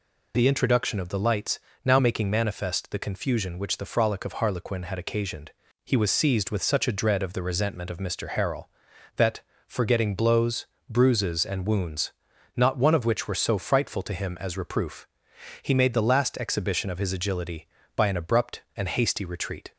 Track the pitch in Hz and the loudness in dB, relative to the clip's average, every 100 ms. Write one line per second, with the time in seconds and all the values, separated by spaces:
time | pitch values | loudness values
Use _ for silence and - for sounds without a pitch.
0 | _ _ _ - 127 139 113 123 - 104 | _ _ _ 2 2 4 2 2 2 -4
1 | 90 98 110 110 - - _ _ 127 131 | -4 0 0 0 -4 -10 _ _ 2 4
2 | 123 - 101 107 110 - 95 - - 104 | 4 2 0 2 0 -2 -4 -4 -6 -6
3 | - 95 135 120 95 87 98 - 95 - | -4 -4 -2 0 -2 -4 -4 -4 -2 0
4 | 110 98 98 - 110 92 - 95 87 92 | 0 0 -6 -2 -2 -2 -4 -6 -4 -6
5 | - 107 98 78 76 _ _ _ - 120 | -4 -4 -4 -6 -12 _ _ _ 0 2
6 | 107 - 151 117 - 104 - 139 - 101 | 2 2 2 2 0 -2 0 0 0 0
7 | 110 98 92 92 90 90 101 87 87 87 | 0 0 0 -2 -2 -2 -2 -4 -8 -4
8 | 95 - 82 - 95 76 - _ _ - | -4 -6 -6 -2 -2 -4 -10 _ _ -20
9 | - - 113 - _ _ _ - 113 117 | -14 0 0 0 _ _ _ -2 2 4
10 | 107 95 113 117 117 - - _ - 113 | 2 2 4 4 2 -4 -10 _ -2 4
11 | 131 110 95 85 92 95 92 107 85 76 | 6 6 0 -2 -2 -2 0 0 0 -4
12 | - _ _ _ _ - 127 131 143 160 | -8 _ _ _ _ 0 0 4 2 4
13 | 113 107 - 95 - 104 - 135 143 104 | 2 -2 -2 -2 0 -2 2 0 2 -6
14 | - 90 95 90 95 92 87 120 85 - | -4 -4 -4 -4 -6 -6 -2 -2 -2 -6
15 | - _ _ - - - - 131 127 117 | -20 _ _ -20 -18 -10 0 4 4 2
16 | 110 131 - - 107 - 95 92 101 90 | 4 4 2 -4 -4 -2 -2 -2 -2 -2
17 | 95 92 98 92 87 82 _ _ _ - | -2 0 -2 -2 -2 -6 _ _ _ 0
18 | 104 90 82 117 - - _ - 95 - | 2 2 2 2 2 -10 _ -4 -2 0
19 | 117 - 90 87 - 82 - | 0 -2 -6 -6 -6 -8 -10